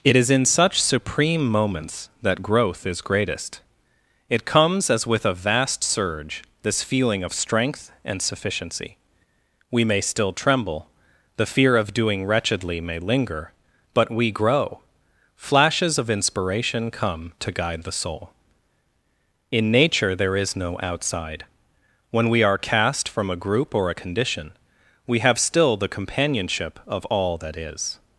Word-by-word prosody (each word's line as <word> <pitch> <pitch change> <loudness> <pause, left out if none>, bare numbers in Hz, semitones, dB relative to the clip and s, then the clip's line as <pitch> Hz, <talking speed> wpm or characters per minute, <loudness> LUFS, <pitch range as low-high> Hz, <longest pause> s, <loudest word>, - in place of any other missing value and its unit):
It 140 - +6
is 125 +1 +5
in 135 -1 +5
such 170 +8 +6
supreme 150 +3 +1
moments 105 -8 -2
that - - 0
growth 105 -2 0
is 90 -1 -4
greatest. 100 0 -2 0.7
It 115 -2 0
comes 165 +4 +4
as 110 - +2
with 115 -2 0
a - - +2
vast 105 +8 +1
surge, 75 -1 -2 0.2
this - - +1
feeling 120 -7 0
of 90 - -6
strength 120 +6 -1
and - - -5
sufficiency. - - -4 0.8
We 120 -1 +3
may 105 -3 +2
still 100 -1 0
tremble, 90 - -1 0.5
the - - 0
fear 130 -2 +4
of 105 -2 +1
doing 105 -5 0
wretchedly 95 -5 0
may 85 0 -7
linger, 90 - -2 0.4
but - - +3
we 115 -1 0
grow. 110 +3 0 0.6
Flashes 155 +3 +3
of 120 -5 -2
inspiration 110 +3 -1
come 85 -8 -5
to - - -5
guide 85 -1 -5
the - - -9
soul. - - -6 1.2
In 110 -1 +2
nature 125 - +4
there 95 0 0
is 95 -1 -1
no 90 -2 -5
outside. 85 -3 -5 0.7
When 115 0 +2
we 115 0 +4
are 100 -2 +4
cast - - +1
from 105 -4 -3
a 90 -1 -5
group 100 +3 -2
or - - +1
a - - -4
condition 90 -4 -4 0.5
we 120 -1 0
have 125 -3 +4
still 165 -9 +4
the 100 -1 -3
companionship 110 +1 -2
of - - -6
all 90 -3 -1
that 80 0 -11
is. 80 -1 -6
105 Hz, 150 wpm, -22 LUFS, 90-120 Hz, 1.2 s, It